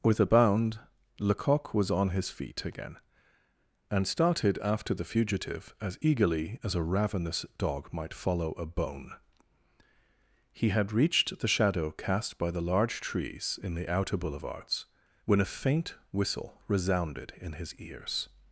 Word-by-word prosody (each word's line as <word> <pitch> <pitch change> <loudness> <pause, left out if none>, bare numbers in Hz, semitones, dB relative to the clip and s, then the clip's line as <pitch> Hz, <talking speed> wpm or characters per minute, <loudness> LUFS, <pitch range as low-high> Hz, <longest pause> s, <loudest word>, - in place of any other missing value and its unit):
With 110 -1 +5
a - - +7
bound, 110 -1 +5 0.4
Lecoq 115 +8 +2
was 100 -1 +3
on 100 -1 +3
his 95 +1 -2
feet - - -7
again, - - -8 0.9
and 95 -2 +2
started 165 - +3
after 105 +1 -1
the - - -5
fugitive 110 -4 -2
as 95 -4 -5
eagerly 105 - +2
as 95 -5 -1
a 85 - +1
ravenous 95 -1 0
dog 70 0 -3
might 80 -1 -6
follow 85 -3 -1
a 85 - -6
bone. 80 +1 -6 1.3
He 115 - +1
had 105 +1 +1
reached 150 +11 +4
the 115 - 0
shadow 95 -7 +3
cast 95 +7 -2
by 85 0 -1
the 85 - -3
large 95 +7 +1
trees - - -3
in 90 -3 -4
the 85 0 -5
outer 95 +2 0
boulevards 75 -5 -4 0.4
when 100 -2 +5
a 100 - +1
faint 150 +5 0 0.2
whistle 100 0 -2
resounded 90 -6 0
in 85 -4 -9
his 80 0 -8
ears. - - -5
100 Hz, 150 wpm, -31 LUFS, 85-110 Hz, 1.3 s, a